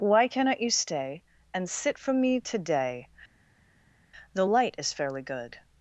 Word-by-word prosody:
"Why 215 +4 +6
cannot 265 0 +1
you 235 0 0
stay 145 -6 0 0.3
and 185 -1 -3
sit 290 - -1
from 270 -1 +1
me 255 0 +3
to 230 - -4
day.... 135 - -2 1.3
The 190 0 +2
light 235 +4 +3
is 145 - 0
fairly 135 -2 -4
good...." 130 -3 -9
190 Hz, 155 wpm, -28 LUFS, -, 1.3 s, Why